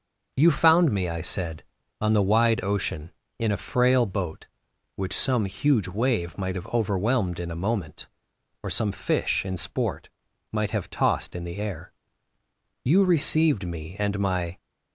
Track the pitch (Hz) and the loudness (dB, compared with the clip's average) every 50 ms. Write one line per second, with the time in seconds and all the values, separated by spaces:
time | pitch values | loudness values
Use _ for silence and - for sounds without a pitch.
0 | _ _ _ _ _ _ _ - 147 170 147 - - 160 160 175 180 143 107 98 | _ _ _ _ _ _ _ 4 4 4 4 4 4 4 6 6 4 2 2 0
1 | 90 85 82 82 80 - - 104 87 82 82 80 - _ _ _ _ _ _ _ | -2 -2 -4 -2 -2 -2 0 0 -2 -4 -6 -10 -14 _ _ _ _ _ _ _
2 | 110 107 110 104 98 95 107 113 117 117 113 - - 98 101 98 - - - 78 | 0 2 2 2 4 4 2 4 4 2 2 0 0 -2 -2 -2 -2 -4 -6 -6
3 | 76 80 _ _ _ _ _ _ 113 107 101 - - - - 127 123 127 131 127 | -8 -12 _ _ _ _ _ _ 0 0 0 -2 -4 -4 0 2 2 4 4 2
4 | 120 98 92 104 92 80 78 - - _ _ _ _ _ _ _ _ _ _ - | 2 0 0 -2 -2 -2 -6 -12 -20 _ _ _ _ _ _ _ _ _ _ -4
5 | 98 90 - - - - 131 120 104 95 - - - 147 143 113 90 92 90 104 | -2 0 0 0 0 2 2 0 0 -2 -4 -2 2 2 2 2 0 -2 -2 -2
6 | 120 135 123 92 85 85 - - 95 92 90 90 90 - - 120 107 101 101 92 | 0 0 0 -2 -2 -6 -6 -4 -4 -2 -2 -4 -4 -2 -2 -2 0 0 -2 0
7 | 92 113 135 123 98 90 87 90 87 85 82 82 90 104 117 104 82 78 - - | 0 0 0 0 0 -2 -2 -4 -4 -4 -4 -2 0 0 0 -2 -4 -6 -12 -16
8 | - _ _ _ _ _ _ _ _ _ _ _ - 98 - - 110 104 92 - | -16 _ _ _ _ _ _ _ _ _ _ _ -6 -4 -2 0 0 -2 -2 -4
9 | - - 165 110 - - - - - 98 92 87 - - _ 131 123 101 73 - | -2 -2 -2 0 0 -2 -4 -4 -2 -4 -2 -2 -4 -4 _ -2 -2 -2 -2 -6
10 | - - _ _ _ _ _ _ _ _ - 107 107 - - 107 101 - - - | -14 -20 _ _ _ _ _ _ _ _ -2 -2 -2 0 -2 -4 -4 -4 -2 0
11 | 131 120 87 - - - - 87 87 87 87 98 104 107 85 76 85 - _ _ | 2 2 2 0 -4 -6 -6 -6 -6 -6 -4 -4 -4 -4 -4 -8 -12 -16 _ _
12 | _ _ _ _ _ _ _ _ _ _ _ _ _ _ _ _ _ 120 160 196 | _ _ _ _ _ _ _ _ _ _ _ _ _ _ _ _ _ 2 4 4
13 | 196 180 175 147 - - - 156 165 160 131 98 95 87 85 80 78 80 92 - | 4 4 4 4 4 2 4 4 4 2 2 0 -2 -4 -4 -4 -6 -8 -4 -2
14 | 104 101 95 98 101 95 92 90 87 87 95 _ _ _ _ _ _ _ | -2 0 0 2 0 2 2 0 -2 -4 -8 _ _ _ _ _ _ _